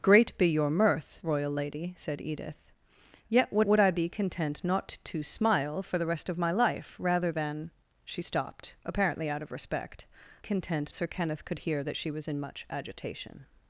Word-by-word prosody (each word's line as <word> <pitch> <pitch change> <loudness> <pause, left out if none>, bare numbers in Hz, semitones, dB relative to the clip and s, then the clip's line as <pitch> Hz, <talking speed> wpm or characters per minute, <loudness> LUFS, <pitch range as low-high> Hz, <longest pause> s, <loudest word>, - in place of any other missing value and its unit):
"Great 210 +4 +8
be 180 - +7
your 155 -3 +3
mirth, 180 -1 +3
royal 145 -3 0
lady," 145 +4 -4
said 150 -4 -5
Edith; 155 0 -6 0.7
"yet 245 +1 +5
would 215 0 +5
would 210 +1 +6
I 200 -2 +9
be 170 -2 +1
content 175 -6 -2
not 185 +2 0
to 155 -3 -3
smile 170 -3 +2
for 185 -1 -2
the 170 - 0
rest 170 +1 -2
of 175 - -2
my 170 -1 +2
life, 235 +6 +1
rather 175 -1 +2
than" 155 0 -4 0.3
She - - -5
stopped, - - -3
apparently 175 -6 0
out 145 0 -2
of 155 - -10
respect; - - -4 0.4
content 170 -7 -2
Sir 170 - -1
Kenneth 160 -4 -3
could 175 -4 -5
hear 155 -4 -1
that - - -4
she 160 - -2
was 155 0 -7
in 145 -2 -2
much 140 - -8
agitation. - - -8
170 Hz, 185 wpm, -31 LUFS, 150-185 Hz, 0.7 s, I